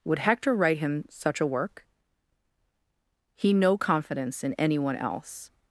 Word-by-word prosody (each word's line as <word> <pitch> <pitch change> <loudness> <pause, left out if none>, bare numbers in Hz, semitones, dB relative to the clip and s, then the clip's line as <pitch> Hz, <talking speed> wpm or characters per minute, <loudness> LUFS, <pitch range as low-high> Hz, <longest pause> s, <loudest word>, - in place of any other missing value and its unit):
Would 160 0 0
Hector 240 +4 +3
write 160 -6 +3
him 150 -1 -3
such 155 -1 -3
a 155 - +2
work? 145 +7 -4 1.5
He 205 -3 +3
no 195 0 +5
confidence 145 -7 -2
in 135 - -2
anyone 145 -3 +1
else. - - -7
155 Hz, 135 wpm, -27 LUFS, 145-190 Hz, 1.5 s, no